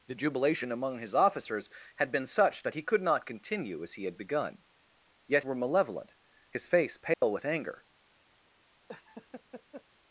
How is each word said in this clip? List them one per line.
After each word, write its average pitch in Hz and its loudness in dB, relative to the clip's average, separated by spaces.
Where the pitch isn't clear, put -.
The 127 -8
jubilation 135 0
among 127 -4
his 110 -8
officers 131 2
had 139 0
been 131 0
such 175 4
that 120 -2
he 156 -6
could 208 2
not 165 2
continue 113 -6
as 90 -8
he 101 -8
had 92 -4
begun. 110 -4
Yet 139 4
were 131 -4
malevolent, 127 0
his - -6
face 170 4
pale 120 2
with 104 -4
anger. 151 -4